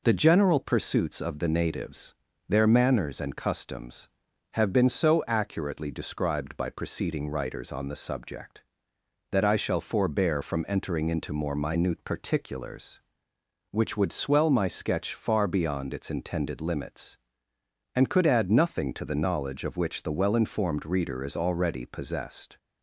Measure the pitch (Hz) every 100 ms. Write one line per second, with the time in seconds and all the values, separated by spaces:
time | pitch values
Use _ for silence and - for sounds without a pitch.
0 | 120 95 156 180 196 151 - 117 - 123
1 | 82 - 82 73 82 80 85 73 55 -
2 | - _ _ _ - 104 110 117 127 120
3 | 76 69 71 - 104 - - 62 60 -
4 | - _ _ _ _ - 107 98 123 -
5 | 156 160 - 113 104 - 73 - 78 71
6 | - - 90 76 67 - 65 - - -
7 | 92 76 73 73 67 64 62 67 69 71
8 | - 67 62 58 - - _ _ _ _
9 | _ _ _ 95 101 107 - 90 - 110
10 | 95 73 92 73 - 87 78 98 - 82
11 | 80 82 - 76 73 73 73 85 90 82
12 | - - - - - 65 57 53 - -
13 | _ _ _ _ _ _ _ 107 110 -
14 | 92 - - 143 160 127 95 - - 85
15 | - - - 110 101 95 80 71 67 71
16 | - 71 - 80 71 65 80 80 58 -
17 | - - _ _ _ _ _ _ _ -
18 | 135 180 165 120 92 117 170 - 69 -
19 | 69 73 92 82 69 67 80 85 85 -
20 | - 78 101 117 110 - 90 76 78 92
21 | 78 64 69 - 90 85 87 69 60 -
22 | 69 80 60 - - - _ _